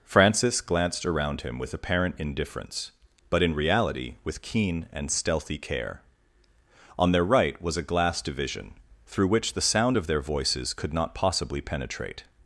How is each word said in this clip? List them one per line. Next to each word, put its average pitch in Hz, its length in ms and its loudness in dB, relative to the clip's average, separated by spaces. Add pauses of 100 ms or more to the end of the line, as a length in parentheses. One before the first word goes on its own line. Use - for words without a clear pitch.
Francis 107 560 6
glanced 87 440 0
around 73 360 0
him 62 180 -6
with 64 140 -6
apparent 90 440 0
indifference 73 760 -6 (380)
but 87 140 4
in 82 100 4
reality 73 680 0
with - 180 -6
keen 90 500 -2
and 71 200 -6
stealthy 78 460 -2
care. 57 440 -8 (960)
On 90 140 4
their 87 120 4
right 95 380 2
was 85 160 -2
a 80 60 -2
glass 87 380 0
division, 65 500 -6 (360)
through 95 200 2
which 113 260 2
the 92 80 -2
sound 117 360 2
of 85 120 0
their 78 140 2
voices 67 520 -2
could 76 200 -6
not 82 220 -2
possibly 71 460 -2
penetrate. 64 640 -8 (220)